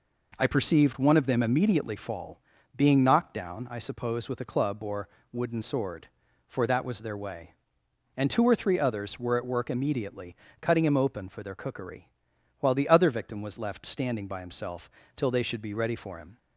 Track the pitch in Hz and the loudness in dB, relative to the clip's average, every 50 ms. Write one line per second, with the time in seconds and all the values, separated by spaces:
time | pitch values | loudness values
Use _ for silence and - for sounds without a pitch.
0 | _ _ _ _ _ _ - - - 139 - 143 - - 170 151 147 139 - - | _ _ _ _ _ _ -4 -2 -2 0 2 0 2 4 4 6 6 4 2 2
1 | 131 147 156 165 131 127 123 117 120 113 123 151 196 214 196 156 - - 107 - | 4 6 6 6 4 4 2 2 2 2 2 4 4 4 2 0 0 -2 -8 -8
2 | - - 110 92 90 - - _ _ _ _ _ _ _ _ - 143 147 143 139 | -6 -8 -6 -6 -8 -12 -14 _ _ _ _ _ _ _ _ 4 4 6 6 6
3 | 131 131 139 165 - _ - 107 90 85 87 104 123 123 123 120 - - 120 - | 6 6 6 4 2 _ -10 -8 -8 -8 -10 -10 -10 -10 -8 -8 -8 -8 -8 -6
4 | - 117 117 120 110 - 131 - - - - 156 117 101 104 107 110 104 101 101 | -4 -4 -4 -4 -4 -6 -8 -8 -8 -4 0 0 0 0 -2 -4 -6 -6 -6 -6
5 | 98 _ _ _ _ _ - 120 123 117 117 113 107 - - 131 104 92 85 82 | -6 _ _ _ _ _ -6 -6 -4 -4 -4 -6 -4 -4 -4 -4 -4 -4 -8 -10
6 | - _ _ _ _ _ _ _ _ _ - 131 120 113 127 127 139 127 117 101 | -16 _ _ _ _ _ _ _ _ _ -2 -2 0 0 0 -2 -2 -6 -8 -8
7 | 110 113 104 101 101 98 90 85 85 - _ _ _ _ _ _ _ _ _ _ | -8 -8 -8 -6 -6 -8 -10 -10 -14 -20 _ _ _ _ _ _ _ _ _ _
8 | _ _ _ - 135 139 - - 233 240 233 - - 202 185 - 151 131 107 104 | _ _ _ -2 -2 0 2 4 4 4 4 2 2 0 0 2 2 0 0 -2
9 | 101 101 - - 120 120 120 123 123 123 127 120 120 - 127 123 135 147 143 127 | -6 -8 -8 -6 -2 0 0 0 0 -2 -2 -2 -2 -2 -2 -2 -2 -2 -2 -2
10 | 101 92 - 98 92 90 - _ - - - _ - - 165 165 160 151 143 135 | -4 -6 -10 -12 -14 -14 -16 _ -20 -20 -20 _ 0 2 4 4 4 4 4 2
11 | 135 135 - 107 92 90 - - 101 98 98 - - 135 - - 95 90 80 - | 2 0 -2 -6 -10 -10 -12 -10 -10 -10 -10 -8 -10 -10 -8 -8 -12 -12 -12 -14
12 | - _ _ _ _ _ _ _ _ _ _ _ - 135 131 135 143 143 160 170 | -18 _ _ _ _ _ _ _ _ _ _ _ 0 2 2 2 4 6 6 8
13 | 180 156 113 113 - - 117 104 104 104 98 113 113 104 98 - - - - - | 8 4 2 0 -8 -6 -8 -8 -8 -8 -8 -8 -8 -8 -8 -8 -8 -8 -6 -4
14 | 131 127 120 110 101 95 98 92 92 90 - - 107 92 87 85 - - _ - | -4 -4 -2 -4 -4 -6 -8 -10 -10 -10 -8 -8 -8 -8 -8 -10 -14 -18 _ -20
15 | _ _ _ - 143 127 123 123 117 - - 110 107 107 101 110 113 113 117 - | _ _ _ -2 -2 2 2 0 0 -2 -4 -6 -6 -6 -4 -2 -2 -2 -4 -6
16 | - 101 87 82 80 82 113 _ _ _ _ | -8 -12 -12 -12 -16 -18 -20 _ _ _ _